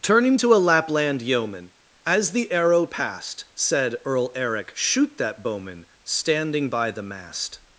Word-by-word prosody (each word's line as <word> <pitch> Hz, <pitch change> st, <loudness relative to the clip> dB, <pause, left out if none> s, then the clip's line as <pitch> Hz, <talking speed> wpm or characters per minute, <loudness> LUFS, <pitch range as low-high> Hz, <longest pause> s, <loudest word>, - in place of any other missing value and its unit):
Turning 245 Hz, +5 st, +5 dB
to 240 Hz, -2 st, +5 dB
a -, -, +8 dB
Lapland 160 Hz, -, +3 dB
yeoman, 110 Hz, -8 st, -3 dB, 0.3 s
As 195 Hz, +3 st, +3 dB
the 240 Hz, -1 st, -2 dB
arrow 170 Hz, 0 st, +4 dB
passed, -, -, -6 dB
Said 120 Hz, -, 0 dB
Earl 130 Hz, -2 st, -1 dB
Eric, 115 Hz, -6 st, -4 dB
"Shoot 290 Hz, +2 st, +1 dB
that -, -, -5 dB
bowman 95 Hz, -5 st, -8 dB, 0.2 s
Standing 155 Hz, -3 st, 0 dB
by 115 Hz, -2 st, -2 dB
the 110 Hz, -, -10 dB
mast." 95 Hz, -5 st, -8 dB
140 Hz, 145 wpm, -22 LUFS, 110-175 Hz, 0.3 s, a